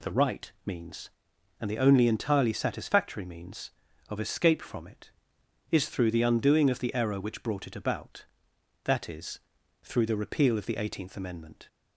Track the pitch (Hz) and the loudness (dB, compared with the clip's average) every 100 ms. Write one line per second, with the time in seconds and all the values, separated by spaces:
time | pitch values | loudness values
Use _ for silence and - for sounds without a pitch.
0 | 95 101 139 101 - _ - 87 82 - | -2 0 0 0 -12 _ -6 -6 -8 -12
1 | - _ _ _ _ _ 107 107 135 135 | -16 _ _ _ _ _ -4 4 6 8
2 | 120 110 - 147 120 110 123 - - 202 | 6 2 0 0 0 -2 -4 -4 0 0
3 | - - 90 82 87 92 - _ _ _ | 0 -10 -10 -10 -12 -12 -16 _ _ _
4 | _ 101 113 - 170 160 - 87 85 - | _ -4 -4 2 2 2 -4 -12 -12 -18
5 | - _ _ _ _ _ _ 160 - - | -20 _ _ _ _ _ _ 0 0 2
6 | 117 117 120 117 135 156 139 127 123 127 | 4 4 2 4 4 4 4 2 -2 0
7 | 113 98 101 - 117 101 - - 131 90 | -2 -2 -6 -6 -4 -4 -6 -6 -4 -4
8 | 71 - - _ _ _ _ _ - 127 | -8 -20 -20 _ _ _ _ _ -2 -2
9 | - 80 - - _ _ _ _ - 123 | -2 -10 -10 -14 _ _ _ _ -2 0
10 | 110 107 104 - 135 107 98 107 107 - | 2 0 -2 2 2 2 -2 -4 -4 -6
11 | 92 - 92 87 80 - - _ _ | -10 -8 -8 -8 -12 -16 -20 _ _